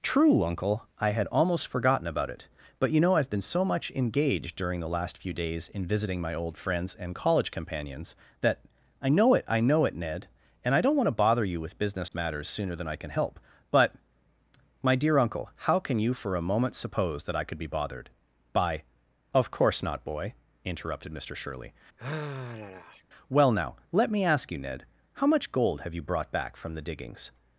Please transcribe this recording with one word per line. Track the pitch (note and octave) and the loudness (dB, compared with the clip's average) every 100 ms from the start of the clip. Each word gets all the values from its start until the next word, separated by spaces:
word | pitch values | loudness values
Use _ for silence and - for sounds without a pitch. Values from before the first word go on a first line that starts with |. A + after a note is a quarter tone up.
"True, | - C4+ D#4+ D#3 | 0 4 6 6
uncle, | E2+ E2+ F#2+ G#2+ - _ | 2 0 0 -2 -4 _
I | G#2+ | 0
had | G#2+ G2+ | 0 0
almost | B2+ F3 E3+ - | 2 2 0 -2
forgotten | C3 B2+ C3+ E2+ | 0 2 2 -2
about | D2+ C2+ | -2 -4
it, | - - _ - _ | -6 -16 _ -20 _
but | C3+ | 0
you | D#3 | 2
know | F3 | 4
I've | F3+ C#3 | 2 0
been | G#2 | -2
so | - F3+ | 0 0
much | F#3+ F3 - | 0 -2 -2
engaged | - B2 C3+ D3+ F2+ D#2+ | -2 0 0 0 0 -4
during | - F2+ F2 | -4 -4 -2
the | E2 | -2
last | E2+ F2 - | -2 -4 -6
few | F#2 | -6
days | E2+ E2 E2 - | -4 -2 -2 -4
in | G2+ | -6
visiting | F2+ G#2 G2+ F2+ | -2 0 0 -2
my | E2 | -4
old | E2 E2 D#2+ | -4 -6 -6
friends | F#2+ F2 F#2 | -2 -2 -2
and | - F2+ | -6 -8
college | F2+ E3 D#3+ G#2+ | -2 2 2 0
companions, | - D#2+ D#2 C#2+ C2+ E2+ - - _ | -6 -6 -6 -6 -10 -12 -14 -20 _
that" | A#2 - - _ _ _ | 0 0 -10 _ _ _
"I | C3+ | 2
know | D#3+ A#3 | 4 6
it, | G#3 - | 4 2
I | A2+ | 2
know | A#2 D#3 | 4 4
it, | B2+ | 2
Ned, | - E2 E2 - _ _ _ | 0 -4 -6 -8 _ _ _
and | B2 | 0
I | C#3 | 2
don't | A#3 | 4
want | D4+ | 2
to | G3+ A2 | 2 4
bother | G#2+ A#2+ | 4 4
you | G2+ E2+ | 2 -2
with | D#2+ - | -4 -2
business | G#2 F#2+ F2 | -2 -2 -4
matters | F2 E2 D2+ D2 | -2 -4 -4 -4
sooner | - G2 | -4 -4
than | E2+ D#2+ | -4 -6
I | D2+ | -6
can | - | -6
help, | D#3 C#3+ - _ _ _ | -4 -4 -6 _ _ _
but" | C#3 B2 - _ _ _ _ _ - _ _ | 4 4 0 _ _ _ _ _ -20 _ _
"My | C3 C3 | 2 2
dear | D3+ D3+ | 4 4
uncle, | A#2 - - - | 4 0 -6 -4
how | - F3+ | 2 2
can | - A#2 | 2 2
you | A2+ | 2
for | B2 G#2+ | 0 -2
a | F#2 | -2
moment | E2+ G#2+ B2+ - | 2 2 2 -2
suppose | A2 - F2+ D2 | -2 0 0 -2
that | - D#2+ | -4 -4
I | |
could | D#2 D#2 | -4 -6
be | D#2+ | -6
bothered' | D#2 C#2+ C2 - _ _ _ _ | -4 -4 -6 -14 _ _ _ _
by" | G#2 F2 D#2 _ _ _ _ _ | 0 0 -2 _ _ _ _ _
"Of | C3+ A#2+ | 0 0
course | - C3+ - | 2 2 2
not, | F2 C#2+ - | -4 -6 -6
boy," | D2+ G2 - _ _ | -6 -8 -10 _ _
interrupted | F#2 E2+ E2 C#2+ E2 | -8 -6 -6 -8 -8
Mister | D#2 - E2+ | -10 -10 -8
Shirley. | D2 B1+ A#1+ _ - _ B2 D#3 D3+ C3+ B2 A2+ G#2 F#2 F2 - _ - _ | -10 -10 -14 _ -20 _ -10 -8 -8 -10 -10 -12 -14 -16 -20 -20 _ -20 _
"Well, | C3+ C3+ | 4 4
now, | G2+ C#2+ - _ | 4 -2 -8 _
let | F3+ A#3+ | 0 2
me | G#3 | 0
ask | F3+ C#3+ - | 2 2 0
you, | D2+ | -4
Ned, | C2+ C2 - _ _ - | -6 -8 -12 _ _ -2
how | F#3 | 2
much | G#3+ - | 2 0
gold | B2+ A2+ D2 | 2 2 0
have | F2 | -4
you | E2 | -6
brought | D2 E2+ D2+ | -2 -2 -2
back | D#2+ B1+ - | -4 -4 -10
from | E2+ D#2+ | -8 -8
the | |
diggings?" | D#2+ D2 A#1+ - - _ _ | -8 -8 -10 -10 -12 _ _